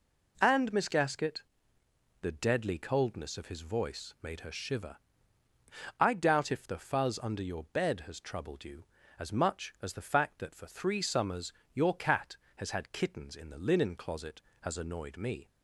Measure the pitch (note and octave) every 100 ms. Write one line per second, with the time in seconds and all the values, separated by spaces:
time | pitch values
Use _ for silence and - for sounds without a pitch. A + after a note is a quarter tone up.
0 | _ _ _ - A3+ C4+ B3 G3+ F3+ D#3
1 | C#3 - D#3 - _ _ _ _ _ _
2 | _ _ F2 D#2 A2+ B2 G#2+ F2 - C3+
3 | B2+ F#2 D2+ - - D#2+ D#2+ A2+ D#2+ -
4 | - - D#2+ E2 E2+ - - C3 E2 C#2+
5 | _ _ _ _ _ _ _ - - -
6 | G3 A3 D#3+ D3+ - C3+ - F#2 - C3+
7 | C3 G#2+ A2+ G#2 F#2 E2+ D#2+ D3+ F3+ G#2+
8 | - E2 - F#2 D2+ C#2+ - C#2 - _
9 | - - F2 G#2 E3+ - - _ F#2+ -
10 | - C#3+ D3 - - - - - F3+ G#3
11 | F3+ B2+ G2+ F2+ E2+ _ _ B2+ E3+ E3+
12 | - C3+ - - _ - G2+ G2+ - -
13 | - E2+ C#2+ C#2+ D#2+ D#2+ G2+ A#2+ A2 E2
14 | - D#2+ D#2+ - _ _ F2+ E2 E2 E2+
15 | D2 D2+ A#2 D#2 - _